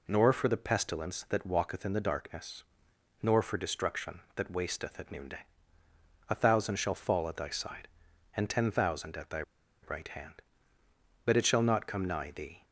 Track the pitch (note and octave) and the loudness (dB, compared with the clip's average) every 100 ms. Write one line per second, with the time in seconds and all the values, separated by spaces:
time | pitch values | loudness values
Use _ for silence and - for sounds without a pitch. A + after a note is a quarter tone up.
0 | - G#2 A#2 C3+ B2+ A2 - G#2+ - D#2+ | 2 6 6 6 2 0 0 0 0 -4
1 | E2 - - - F#2 F2 E2+ F#2+ G2+ G#2 | -4 -8 -4 -4 2 0 2 -4 -2 0
2 | G2 D2 - E2 - - - _ _ _ | 0 -2 -6 -12 -12 -16 -20 _ _ _
3 | _ _ A2 A2 - F#2+ F2+ - F2+ - | _ _ 4 4 4 -4 -4 -2 -2 -4
4 | - F2 - - F#2+ F2+ F2+ - - - | -10 -12 -12 -6 -4 -2 -4 -4 -8 -10
5 | - D#2 C2+ - - _ _ _ _ _ | -12 -12 -10 -12 -14 _ _ _ _ _
6 | _ _ - A2 A#2+ A2 G#2 G2 - F#2 | _ _ -6 2 4 4 2 -2 -2 -2
7 | - F#2 E2 E2 D2+ - - - - - | 0 0 0 -4 -6 -6 -8 -12 -16 -20
8 | - _ _ - G#2 - A#2 - F#2 D#2 | -20 _ _ -2 0 2 2 2 0 -2
9 | E2 D2+ D2 D#2+ D#2 _ _ _ - D2+ | -8 -10 -6 -6 -6 _ _ _ -10 -8
10 | - - C#2+ - _ _ _ _ _ _ | -8 -12 -12 -18 _ _ _ _ _ _
11 | _ _ - A#2 - A#2+ A#2 A2 - G2+ | _ _ 4 4 4 4 4 2 0 -4
12 | F#2 D#2+ D2 D2 D2+ - _ | -2 -2 -4 -8 -12 -12 _